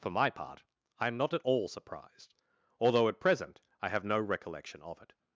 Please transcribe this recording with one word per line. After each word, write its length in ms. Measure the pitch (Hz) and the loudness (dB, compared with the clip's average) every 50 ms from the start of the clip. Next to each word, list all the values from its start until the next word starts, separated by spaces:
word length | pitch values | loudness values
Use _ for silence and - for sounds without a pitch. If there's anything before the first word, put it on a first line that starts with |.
For 80 | - 101 | -8 -4
my 220 | 87 104 135 131 | -2 0 0 0
part, 320 | - - 78 - - - _ _ _ _ _ _ _ | -2 -6 -12 -12 -14 -18 _ _ _ _ _ _ _
I 80 | _ 110 | _ -4
am 100 | 120 117 | -4 0
not 160 | 120 139 160 | -2 -2 -2
at 100 | 170 - - | -2 -2 0
all 240 | 131 131 123 98 | 2 2 2 0
surprised, 680 | 85 - - _ - - 73 - - _ - - _ _ _ _ _ _ _ _ _ _ _ | -4 -8 -12 _ -12 -14 -14 -14 -20 _ -20 -20 _ _ _ _ _ _ _ _ _ _ _
although 280 | 113 123 117 120 117 | 4 4 6 6 4
at 120 | 110 104 _ | 4 2 _
present 420 | - 185 185 - 87 87 - - _ _ _ _ - | 2 2 2 2 -2 -12 -14 -20 _ _ _ _ -6
I 60 | 90 | -2
have 140 | 98 104 92 | -2 -2 0
no 160 | 101 107 107 | 0 0 0
recollection 600 | 110 98 95 - - 95 80 73 - - - 76 | 2 0 -4 -4 -4 -10 -12 -10 -12 -14 -16 -14
of 180 | 73 85 82 _ | -14 -14 -14 _
it. 140 | 95 - _ _ _ _ _ | -18 -20 _ _ _ _ _